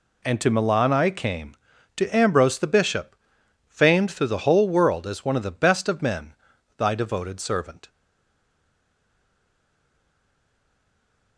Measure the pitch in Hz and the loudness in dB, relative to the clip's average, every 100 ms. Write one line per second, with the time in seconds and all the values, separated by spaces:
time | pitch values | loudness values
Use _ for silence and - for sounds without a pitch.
0 | _ _ 131 120 131 113 110 107 127 139 | _ _ -4 -2 0 0 2 2 2 2
1 | 175 190 110 87 73 - _ _ _ - | 0 -2 -6 -6 -12 -18 _ _ _ -8
2 | 190 226 226 143 131 - 165 214 - 98 | -2 2 4 4 4 2 0 0 0 -6
3 | - _ _ _ _ _ _ - 151 175 | -10 _ _ _ _ _ _ 2 4 4
4 | 196 - 131 101 - 180 208 170 170 85 | 0 -2 -4 0 2 2 2 2 2 0
5 | 98 101 135 131 98 87 170 190 - 165 | -6 -8 -4 -4 -4 0 0 2 -4 -4
6 | 135 87 76 _ _ _ _ _ 107 110 | -4 -4 -10 _ _ _ _ _ -2 -2
7 | 113 101 90 95 - 98 - - - _ | -4 -6 -6 -10 -6 -6 -6 -20 -20 _
8 | _ _ _ _ _ _ _ _ _ _ | _ _ _ _ _ _ _ _ _ _
9 | _ _ _ _ _ _ _ _ _ _ | _ _ _ _ _ _ _ _ _ _
10 | _ _ _ _ _ _ _ _ _ _ | _ _ _ _ _ _ _ _ _ _
11 | _ _ _ | _ _ _